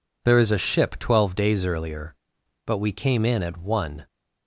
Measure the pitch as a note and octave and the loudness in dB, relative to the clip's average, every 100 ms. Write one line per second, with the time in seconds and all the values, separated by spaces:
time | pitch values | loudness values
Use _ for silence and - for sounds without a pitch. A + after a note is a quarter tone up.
0 | _ _ B2 A#2+ A2 G2+ - - B2 - | _ _ 4 4 4 2 0 0 0 -2
1 | - A2+ G2+ F2+ G#2 G#2 F#2 E2 D#2+ D2+ | 2 2 2 0 0 0 0 -2 -4 -8
2 | D2+ _ _ _ _ _ - G#2+ G#2 F#2+ | -12 _ _ _ _ _ -6 -2 -2 -2
3 | C3+ B2 A2+ A#2 E2+ E2+ F2+ A2 D#2+ D2 | -2 0 0 0 -2 -6 -2 -2 -2 -8
4 | - _ _ _ | -16 _ _ _